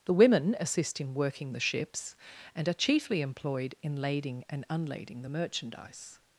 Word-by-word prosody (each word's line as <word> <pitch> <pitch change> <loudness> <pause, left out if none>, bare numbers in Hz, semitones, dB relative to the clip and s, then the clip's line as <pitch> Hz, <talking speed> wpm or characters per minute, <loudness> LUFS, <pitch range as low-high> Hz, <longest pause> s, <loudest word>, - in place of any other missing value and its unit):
The 180 - +3
women 215 - +8
assist 165 -1 0
in 135 -3 -5
working 140 -1 -2
the - - -7
ships, - - -1 0.4
and 160 0 -3
are 175 - +3
chiefly 230 - +3
employed 135 -1 -4
in 145 -3 -4
lading 140 -3 -3
and 140 -4 -7
unlading 160 -6 -5
the 130 - -10
merchandise. 145 -6 -6
145 Hz, 160 wpm, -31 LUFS, 135-170 Hz, 0.4 s, women